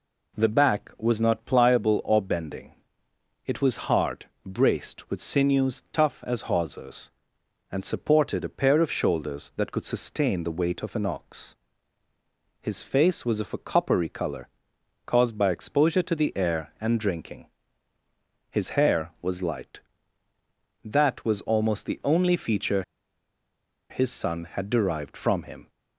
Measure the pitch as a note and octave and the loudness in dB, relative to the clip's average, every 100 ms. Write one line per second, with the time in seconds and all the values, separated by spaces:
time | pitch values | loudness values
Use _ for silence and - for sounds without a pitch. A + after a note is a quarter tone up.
0 | _ _ _ - G#2+ A#2+ C#3+ G#2 - - | _ _ _ 0 2 4 2 2 -6 -4
1 | A2+ A2 A2+ A2 - B2+ A#2+ B2 G#2+ G#2+ | 0 2 2 0 2 4 4 4 2 0
2 | - G#2+ F#2+ F2 D#2+ C#2+ - _ _ _ | 2 2 2 -4 -4 -10 -14 _ _ _
3 | _ _ _ _ - A#2+ C#3 - - A2+ | _ _ _ _ -8 0 0 0 0 2
4 | D#2+ B1 - _ F#2+ G2 C3 D#2+ - - | 2 -4 -16 _ -12 2 2 2 -4 -12
5 | - G2 - C#3 C#3 C#3 C3 - _ - | -10 -6 -2 2 2 2 0 -2 _ 0
6 | D3+ - - A#2+ - F#2 E2 D2 C2+ - | 0 0 -6 -4 0 0 0 -6 -10 -12
7 | - _ _ _ _ _ _ G2 - G#2 | -14 _ _ _ _ _ _ -6 -4 -4
8 | - D#3 D3 F#2+ - - C3+ D3+ E3 - | 2 2 4 -2 -4 0 2 4 2 2
9 | G#2+ E2 D2 C#2+ - - G#2 A2+ - A2 | 2 2 -2 -8 -8 -6 -4 -2 -4 -4
10 | - - C#3+ F#2 E2 E2 F2 F2 A2 A2 | -4 -2 -2 0 -2 -2 -2 -2 -6 -4
11 | G2+ E2 _ - - - _ _ _ _ | -4 -6 _ -16 -16 -18 _ _ _ _
12 | _ _ _ _ _ _ - G2+ - C3+ | _ _ _ _ _ _ -4 -4 0 2
13 | F3 - A#2+ G#2+ G#2 - - - - G2+ | 2 2 -2 -2 -2 -8 0 -2 2 0
14 | E2+ - E2+ C#2 B1 _ _ _ _ _ | 0 -4 -6 -6 -12 _ _ _ _ _
15 | - B2 B2 G#2+ G2 F2 - - D#3+ F#3 | 0 2 2 2 0 0 -2 2 2 2
16 | E3+ D3+ D3+ - F2 E2 D#2 _ A2 A#2 | -2 -2 -2 0 0 0 -4 _ -2 0
17 | G#2+ E2 - C2 - _ _ _ _ _ | 0 -2 -8 -16 -18 _ _ _ _ _
18 | _ _ _ _ _ G#2+ F#2+ - C#3+ E2+ | _ _ _ _ _ -4 0 2 2 2
19 | D#2+ _ F2+ F2+ F2 C2+ B1 - _ _ | -2 _ -6 -4 -4 -6 -12 -20 _ _
20 | _ _ _ _ _ _ _ _ A2 C#3 | _ _ _ _ _ _ _ _ -2 2
21 | C#3+ - A2+ G#2 - A2 A2 G#2 - - | 2 0 -2 0 0 0 2 -2 -4 -4
22 | C3+ E3 F3+ F3+ - G#2 - G2 F#2 _ | 0 2 2 0 0 -2 0 -2 -4 _
23 | _ _ _ _ _ _ _ _ _ - | _ _ _ _ _ _ _ _ _ -2
24 | B2+ - F2 E2+ E2+ - G#2 A#2+ G2 D#2 | -2 0 -4 -4 -6 -8 -2 0 2 0
25 | D2 - A#2+ F#2 D#2 C#2 - _ _ | -6 -4 0 0 -2 -14 -16 _ _